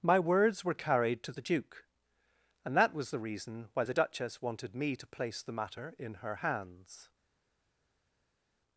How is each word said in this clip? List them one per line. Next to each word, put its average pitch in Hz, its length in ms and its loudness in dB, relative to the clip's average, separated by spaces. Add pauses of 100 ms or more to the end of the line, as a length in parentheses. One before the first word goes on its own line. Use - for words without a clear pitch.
My 175 160 6
words 185 460 4
were 170 80 2
carried 120 500 2
to - 80 -8
the - 120 -10
Duke; - 420 -2 (800)
and 131 100 -4
that 202 200 6
was 143 160 -4
the 139 80 -2
reason 113 560 -8
why 127 80 2
the 117 120 0
Duchess 127 480 0
wanted 117 360 -6
me 139 200 -2
to - 120 -16
place - 340 -6
the 123 100 -10
matter 117 460 -8
in 110 180 -8
her 104 200 -6
hands. 95 720 -6 (1700)